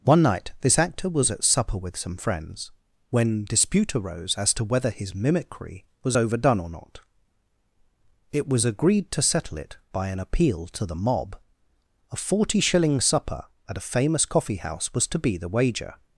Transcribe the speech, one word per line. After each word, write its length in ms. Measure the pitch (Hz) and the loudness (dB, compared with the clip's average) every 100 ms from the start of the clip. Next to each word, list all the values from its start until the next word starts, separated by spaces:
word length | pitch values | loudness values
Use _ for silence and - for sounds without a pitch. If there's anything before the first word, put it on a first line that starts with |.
One 200 | 131 160 | 6 6
night 300 | 147 90 - - | 6 2 -6 -2
this 180 | 135 - | 2 4
actor 300 | 170 - 185 | 2 -2 -2
was 200 | 160 123 | 0 0
at 140 | - | 0
supper 340 | - - 113 104 | 2 2 0 -4
with 180 | 90 | -6
some 220 | - 87 87 | -8 -8 -4
friends, 540 | - 87 80 - - - _ _ _ | -4 -4 -6 -12 -14 -16 _ _ _
when 340 | 120 113 110 | 0 2 0
dispute 500 | 101 113 - 190 214 | 0 0 2 2 2
arose 400 | 120 95 85 85 | -2 -4 -8 -6
as 160 | - 101 | -2 0
to 80 | - | 0
whether 260 | 107 127 123 | 0 0 0
his 240 | - 98 | -4 -8
mimicry 720 | 92 123 170 - - 87 92 _ _ | -2 0 0 -2 -14 -14 -14 _ _
was 140 | 131 | 0
overdone 460 | 123 113 117 135 107 | 2 2 2 2 2
or 80 | 85 | -2
not. 320 | 85 - - _ _ _ _ _ _ _ _ _ _ _ _ _ | -12 -16 -20 _ _ _ _ _ _ _ _ _ _ _ _ _
It 160 | 147 139 | -4 0
was 160 | 127 | 2
agreed 480 | 117 104 160 208 190 | 2 4 4 4 0
to 100 | - | -2
settle 360 | - 165 - 78 | 0 0 -4 -10
it 180 | - - _ | -12 -18 _
by 160 | 95 95 | -4 -4
an 140 | 95 | -4
appeal 460 | 92 - 170 82 87 | -2 2 4 2 -8
to 180 | - | -6
the 100 | 92 | -6
mob. 400 | 82 107 113 95 - _ _ _ _ _ _ _ | -2 0 0 -4 -12 _ _ _ _ _ _ _
A 20 | |
forty 460 | - - 202 214 208 | -10 -2 0 2 2
shilling 400 | - 180 156 139 | 2 4 4 2
supper 420 | - 156 - - - _ - | 2 0 -2 -8 -10 _ -10
at 100 | 95 | -10
a 140 | - | -2
famous 340 | 123 143 156 | 0 2 0
coffee 300 | - 165 - | 0 0 0
house 340 | 101 82 78 - | -6 -6 -8 -6
was 120 | 123 - | -2 -2
to 120 | 170 | 0
be 180 | 135 90 | 0 -2
the 120 | 87 | -2
wager. 500 | 110 131 107 - - _ | 0 2 0 -10 -16 _